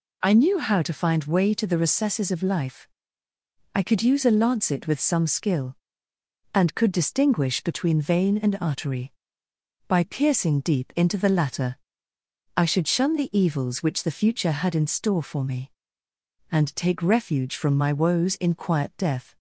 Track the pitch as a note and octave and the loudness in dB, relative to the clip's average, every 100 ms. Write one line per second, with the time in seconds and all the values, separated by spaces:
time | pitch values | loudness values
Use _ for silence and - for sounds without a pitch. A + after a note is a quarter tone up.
0 | _ _ F#3+ G#3+ D#4 G4 A3 G3 D#3+ D#3 | _ _ 4 4 4 0 0 0 0 -2
1 | E3+ D#3+ C#3+ F3 G3 G#3+ F#3+ E3 E3 - | 0 0 0 0 2 0 -2 0 0 -2
2 | G#3+ - F#3+ F3 F#3+ F#3 C3 - - _ | -4 -4 -4 -2 0 -2 -4 -8 -20 _
3 | _ _ _ _ _ _ _ G3+ - G#3+ | _ _ _ _ _ _ _ -4 0 2
4 | A#3 C#4 B3+ G#3+ A3+ A#3+ - C3+ D#3 D3+ | 2 2 4 4 2 0 -2 -4 -2 -2
5 | - E3+ E3 - G#3 E3+ B2+ - _ _ | 0 0 0 -2 -2 -2 -4 -10 _ _
6 | _ _ _ _ _ G3 F3 - A3+ F3+ | _ _ _ _ _ 2 2 2 0 0
7 | D#3 - C#4+ G#3 C3+ - - - E3+ D#3 | -2 0 2 2 -2 -2 -4 -2 0 0
8 | D3 F3 G3 G#3 G#3+ G3 E3 C#3 C#3+ C3 | 2 0 2 0 0 -2 -4 -4 -4 -6
9 | B2+ _ _ _ _ _ _ _ _ F3+ | -8 _ _ _ _ _ _ _ _ 0
10 | E3+ - D4+ C4+ E3 C#3+ D3+ C3+ B2+ - | 0 0 0 2 0 0 0 -2 -2 0
11 | F3 G3 G3 F#3+ C#3 - B2+ - _ _ | 0 2 0 2 0 -2 -6 -6 _ _
12 | _ _ _ _ _ - E3+ G3 D#3 - | _ _ _ _ _ -2 0 0 0 0
13 | C#4 D#4+ C#4 G3+ F3+ D3 B2+ B2 D#3 - | 0 0 0 0 0 0 -4 -2 -4 -2
14 | E3+ - G#3+ A#3 F3 D3 F3+ D#3+ D3+ - | -6 0 0 0 -2 0 -2 0 -2 -2
15 | A3 F#3+ C#3+ D3 C3+ B2+ C3 _ _ _ | -2 -2 -2 -4 -4 -4 -8 _ _ _
16 | _ _ _ _ _ E3 D3 - F3 F3 | _ _ _ _ _ 0 0 0 -2 0
17 | E3+ A#3 - C#3+ C3 - D3 C#3 C#3+ C#3+ | 2 2 0 -2 -2 -2 0 2 0 0
18 | E3 F3 F3+ - F3 E3+ - D#3+ C#3 - | 0 2 0 0 -2 -2 -2 -2 -2 -4
19 | E3+ C3 - _ | -2 -2 -8 _